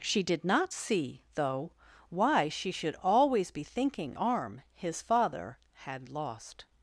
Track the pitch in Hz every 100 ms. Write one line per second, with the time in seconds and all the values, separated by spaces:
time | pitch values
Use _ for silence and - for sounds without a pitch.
0 | - 220 180 165 175 240 370 - - 202
1 | 127 131 _ - 139 131 165 _ - -
2 | _ 170 240 285 151 - 190 - 160 -
3 | 185 220 285 247 175 151 147 - 269 240
4 | 147 - 220 240 117 120 - _ 175 160
5 | - 233 208 110 90 - _ - - 131
6 | 131 143 147 107 - - - _